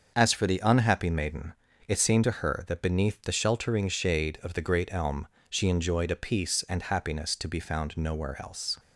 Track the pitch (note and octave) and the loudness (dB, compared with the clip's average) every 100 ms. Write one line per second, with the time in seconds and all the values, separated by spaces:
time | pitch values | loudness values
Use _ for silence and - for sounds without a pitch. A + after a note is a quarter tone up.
0 | _ - A2+ - F#2+ F#2 G#2+ B2 A2+ F#2+ | _ 2 4 4 2 2 4 6 6 2
1 | F2 E2 D2+ D2 D#2+ - _ _ - G2 | 2 0 -2 -6 -12 -14 _ _ -4 0
2 | - A2 A2+ - D#2 - F2+ E2+ F#2 F2+ | 4 4 4 0 -2 -2 -4 -4 0 2
3 | G#2 - - - G#2+ A#2 - A2 G2 - | 2 0 -4 0 0 0 0 0 0 -2
4 | F#2 D#2+ D#2 - - F2 E2 F2 F2+ F#2 | 0 0 0 -6 -8 -6 0 0 0 -2
5 | D2+ C#2+ - _ _ - G2 F2 E2+ E2+ | -2 -4 -8 _ _ 0 2 2 2 0
6 | E2+ F2 - A2+ E2+ - - F2 - F#2+ | 0 -4 -2 -2 0 -4 -2 -6 -2 -2
7 | E2 D2+ D2+ - E2 E2 - D#2 D2+ E2 | -2 -6 -6 -6 -4 -6 -4 -4 -4 -4
8 | D#2 D#2 D2 C#2 - - - - _ | -4 -4 -6 -8 -12 -10 -8 -8 _